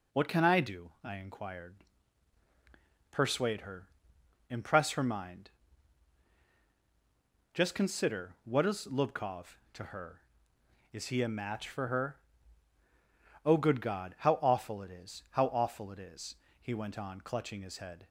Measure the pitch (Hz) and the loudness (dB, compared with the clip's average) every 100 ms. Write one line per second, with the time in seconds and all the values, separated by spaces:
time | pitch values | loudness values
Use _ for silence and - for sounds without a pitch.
0 | _ 135 147 170 165 185 123 90 87 _ | _ -2 0 4 6 6 2 -6 -12 _
1 | 123 98 95 - 101 90 87 101 _ _ | -10 -8 -8 -10 -10 -10 -12 -18 _ _
2 | _ _ _ _ _ _ _ - _ _ | _ _ _ _ _ _ _ -20 _ _
3 | _ - 135 - 120 107 101 92 95 _ | _ 0 0 2 -2 -2 -8 -14 -16 _
4 | _ _ _ _ _ 120 - 156 147 - | _ _ _ _ _ -8 6 6 6 0
5 | 127 104 90 90 98 _ _ _ _ _ | 0 0 -6 -12 -20 _ _ _ _ _
6 | _ _ _ _ _ _ _ _ _ _ | _ _ _ _ _ _ _ _ _ _
7 | _ _ _ _ _ - 180 - 190 - | _ _ _ _ _ 0 2 4 0 2
8 | 170 101 92 - 117 123 180 202 - 135 | 0 0 -8 -14 0 2 4 0 -4 0
9 | 139 - 101 90 87 - _ - 104 101 | 0 0 -6 -8 -12 -20 _ -14 -10 -10
10 | 85 82 _ _ _ _ _ _ _ 110 | -12 -16 _ _ _ _ _ _ _ -10
11 | - 123 117 107 101 110 - - 127 127 | -2 0 0 0 -4 -6 -6 -4 -2 0
12 | 135 - _ _ - - _ _ _ _ | -2 -8 _ _ -20 -20 _ _ _ _
13 | _ _ _ - 151 160 156 131 113 98 | _ _ _ -2 4 6 6 4 0 -4
14 | 90 - 151 160 139 123 - 104 95 90 | -6 2 2 4 4 4 0 -8 -8 -14
15 | 92 - - - 135 123 117 - 101 98 | -16 -18 -4 2 2 2 0 -2 -12 -10
16 | 92 80 - - _ _ - 113 107 107 | -14 -14 -14 -16 _ _ -6 -4 -4 -6
17 | 98 95 - 120 - 104 95 - 95 87 | -8 -8 -6 -6 -4 -10 -10 -10 -10 -12
18 | 95 | -18